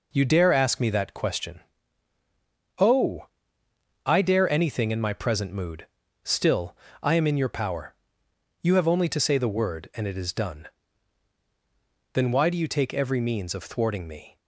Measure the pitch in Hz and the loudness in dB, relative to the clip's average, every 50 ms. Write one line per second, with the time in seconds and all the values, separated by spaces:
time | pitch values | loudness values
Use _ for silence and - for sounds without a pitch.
0 | _ _ - 139 139 123 156 165 180 185 156 135 135 123 - - 127 113 101 104 | _ _ 0 0 2 4 4 6 6 6 6 4 2 2 0 0 0 0 2 0
1 | 98 - _ - - 95 - - - 85 82 85 _ _ _ _ _ _ _ _ | -2 -2 _ -4 -4 -4 -4 -4 -8 -10 -12 -16 _ _ _ _ _ _ _ _
2 | _ _ _ _ _ _ _ _ _ _ _ _ _ _ _ - 190 220 262 269 | _ _ _ _ _ _ _ _ _ _ _ _ _ _ _ 2 4 6 6 4
3 | 220 127 90 80 - _ _ _ _ _ _ _ _ _ _ _ _ _ _ _ | 2 0 -2 -6 -12 _ _ _ _ _ _ _ _ _ _ _ _ _ _ _
4 | _ - 151 185 190 180 185 185 190 - 147 156 170 151 - - 113 110 110 113 | _ 2 2 2 4 2 2 2 4 2 2 0 0 0 0 -2 -2 0 0 -2
5 | 113 104 104 _ - 120 113 95 101 90 92 101 90 85 80 80 - _ _ _ | -2 -2 -4 _ -2 -2 0 0 -2 -4 -4 -6 -6 -6 -8 -10 -14 _ _ _
6 | _ _ _ _ _ - - - - 165 131 95 87 87 _ _ - - - - | _ _ _ _ _ -6 -4 0 0 0 0 0 -2 -6 _ _ -20 -20 -20 -6
7 | - 147 160 170 160 151 147 143 135 120 - - 107 98 90 80 76 - _ _ | -2 0 2 2 2 2 2 0 -2 -2 -2 -4 -4 -4 -4 -6 -8 -12 _ _
8 | _ _ _ _ _ _ _ _ _ _ _ _ - 170 185 190 160 165 170 180 | _ _ _ _ _ _ _ _ _ _ _ _ 0 2 4 4 4 4 2 2
9 | 180 165 - 147 - - 147 135 123 113 101 113 113 95 82 82 - - _ - | 0 -2 -2 -2 0 0 0 2 0 0 0 0 -2 -2 -4 -8 -12 -12 _ -6
10 | 107 101 92 95 90 87 - - 107 92 78 76 - - _ _ _ _ _ _ | -4 -4 -4 -4 -6 -6 -4 -4 -4 -4 -6 -12 -16 -20 _ _ _ _ _ _
11 | _ _ _ _ _ _ _ _ _ _ _ _ _ _ _ _ _ _ _ _ | _ _ _ _ _ _ _ _ _ _ _ _ _ _ _ _ _ _ _ _
12 | _ _ _ 135 131 123 123 131 151 175 175 175 165 143 - 147 139 - - 139 | _ _ _ 0 0 2 2 2 2 0 0 -2 -4 -2 0 -2 -2 -2 -2 -4
13 | 139 123 135 123 117 120 117 104 92 87 - 92 - - - - 113 113 104 95 | -2 -2 -2 -2 -2 -2 -2 -4 -4 -6 -8 -10 -10 -8 -4 -2 -2 -2 -2 -4
14 | 85 82 78 76 - - _ _ _ | -8 -10 -12 -14 -16 -20 _ _ _